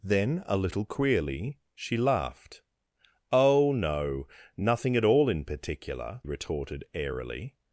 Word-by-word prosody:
Then, 105 - +1
a 100 - +1
little 95 +1 -1
queerly, 125 - -1 0.2
she 120 - -3
laughed. 120 - -1 0.7
"Oh, 140 +2 +7
no, 75 - -2 0.3
nothing 120 +5 +1
at 115 - +3
all 140 +7 +7
in 80 -9 0
particular," 75 +1 -8
retorted 70 -1 -6
airily. 65 - -6
105 Hz, 115 wpm, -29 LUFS, -, 0.7 s, Oh